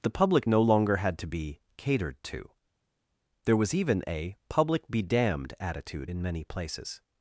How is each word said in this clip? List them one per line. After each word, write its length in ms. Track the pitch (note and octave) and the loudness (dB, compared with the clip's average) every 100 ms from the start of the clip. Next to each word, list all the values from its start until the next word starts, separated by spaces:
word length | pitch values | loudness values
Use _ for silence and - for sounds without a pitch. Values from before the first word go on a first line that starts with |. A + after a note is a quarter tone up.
The 60 | A2+ | -4
public 380 | - F#3+ E3 A#2 | 0 4 4 4
no 160 | A2 | 4
longer 360 | A2+ G#2+ G#2 G2 | 6 6 4 2
had 200 | F#2+ E2 | 0 -4
to 80 | D#2+ | -6
be 320 | E2 D2+ C#2+ _ - | -6 -6 -10 _ -10
"catered 400 | C#3 C3+ D#2+ B1+ | -2 -2 -2 -8
to." 260 | - - - _ _ _ _ _ _ _ _ _ | -12 -12 -14 _ _ _ _ _ _ _ _ _
There 100 | - | 2
was 180 | A2 G#2+ | 4 4
even 300 | F3+ E3+ F#2+ - | 0 0 0 -2
a 260 | D#2+ E2+ - _ | -6 -6 -10 _
"public 340 | - D#3 D#3+ - | 0 0 -2 -2
be 100 | A2+ | -4
damned" 540 | F2+ A#2 A#2 D2+ C2 - | 0 2 2 -2 -8 -8
attitude 500 | F2 D#2 - D2+ C2+ | -8 -8 -8 -10 -6
in 140 | F2 | -4
many 220 | F2 E2 | -4 -4
places. 580 | D#2 F#2+ E2 - - - _ _ | -6 -8 -8 -8 -12 -16 _ _